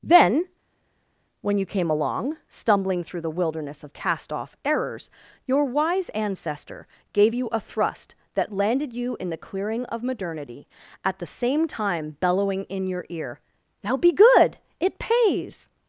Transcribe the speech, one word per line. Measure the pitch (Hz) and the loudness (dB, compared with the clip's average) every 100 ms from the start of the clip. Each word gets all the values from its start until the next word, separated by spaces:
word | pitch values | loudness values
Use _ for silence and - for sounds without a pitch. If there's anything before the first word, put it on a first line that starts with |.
Then, | 214 339 180 262 370 _ _ _ _ _ _ _ _ _ | 6 6 6 2 -2 _ _ _ _ _ _ _ _ _
when | 104 196 | -2 -2
you | |
came | 190 196 165 | 0 -2 0
along, | 151 139 120 233 311 _ | 0 0 -2 -4 -6 _
stumbling | - - 202 190 180 | -4 2 2 2 -2
through | 170 175 | -4 -6
the | 160 | -6
wilderness | 165 165 160 147 151 | -2 -2 -2 -8 -10
of | 143 | -14
cast | - 190 165 - | -6 -4 -4 -4
off | 143 131 _ | -6 -8 _
errors, | 277 285 139 117 - _ - _ | -2 -2 -2 -6 -14 _ -20 _
your | - 269 | -2 0
wise | 277 262 311 381 359 | 0 0 0 -2 -4
ancestor | - 214 190 165 151 - 92 - _ _ | -4 -4 -4 -6 -8 -10 -14 -16 _ _
gave | 202 214 | 4 4
you | 240 254 | 4 -4
a | 226 | -4
thrust | - 220 165 - - - _ - | -4 -2 -2 -2 -14 -18 _ -4
that | 175 | -2
landed | 196 202 262 285 | 0 0 0 -2
you | 233 240 254 | -6 -6 -4
in | 185 | -6
the | 160 | -6
clearing | - 190 202 226 247 | -6 -6 -4 -4 -4
of | 226 | -4
modernity, | 240 247 180 160 143 123 - - - - | -4 -4 -4 -6 -8 -12 -18 -20 -20 -6
at | 190 185 | -4 -4
the | 170 | -8
same | - 240 294 320 | -2 0 0 0
time | - 208 170 151 147 | -2 -2 -2 -4 -2
bellowing | 180 185 202 190 - | 0 2 0 -2 -4
in | 196 190 | -4 -4
your | 180 - | -4 -6
ear, | 165 135 135 _ _ _ _ | -6 -6 -10 _ _ _ _
"Now | 196 247 | -4 2
be | 349 | 2
good! | 285 440 523 175 - _ _ | 8 8 8 4 0 _ _
It | 370 - | -4 -2
pays!" | - 480 440 220 151 - - _ | 0 4 4 2 -4 -12 -20 _